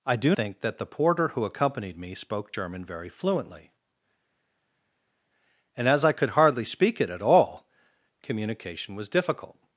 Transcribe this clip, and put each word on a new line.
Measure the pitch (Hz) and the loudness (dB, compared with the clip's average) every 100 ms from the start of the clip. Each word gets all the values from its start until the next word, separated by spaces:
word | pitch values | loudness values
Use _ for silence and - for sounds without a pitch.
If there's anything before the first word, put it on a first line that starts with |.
I | - | -2
do | 117 135 | 0 2
think | 185 107 95 | 2 -2 -4
that | 113 - | -6 -6
the | - | -12
porter | - 160 170 160 | 0 0 2 -2
who | - | -2
accompanied | 104 - 143 135 98 82 | -4 0 0 0 -10 -10
me | 90 | -12
spoke | 92 - 107 104 | -12 -6 -6 -6
German | - 90 92 | -8 -8 -8
very | 90 85 87 | -10 -12 -12
fluently, | - 185 185 92 80 78 _ _ _ _ _ _ _ _ _ _ _ _ _ _ _ _ _ _ _ _ - | -4 -2 -2 -4 -18 -20 _ _ _ _ _ _ _ _ _ _ _ _ _ _ _ _ _ _ _ _ 0
and, | 123 | 2
as | 143 | 4
I | 151 | 4
could | 151 123 | 2 0
hardly | 123 156 123 | 6 4 4
speak | 107 - 202 226 | -6 0 0 2
it | 98 | -2
at | 90 | 0
all, | 107 175 90 87 _ _ _ _ _ _ | 6 6 6 -4 _ _ _ _ _ _
communication | - 107 107 113 90 85 - 98 | -6 -4 -4 -6 -10 -10 -10 -10
was | 104 | -2
difficult. | 175 180 - - _ _ | -2 -2 -6 -10 _ _